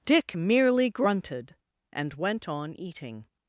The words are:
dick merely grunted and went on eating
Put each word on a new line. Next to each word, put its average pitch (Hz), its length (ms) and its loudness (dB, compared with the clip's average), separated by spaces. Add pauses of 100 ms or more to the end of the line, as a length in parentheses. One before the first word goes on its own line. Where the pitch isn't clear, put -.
dick 294 320 2
merely 247 560 4
grunted 185 680 -2 (360)
and 147 220 -4
went 196 340 -4
on 151 260 -6
eating 120 520 -12 (220)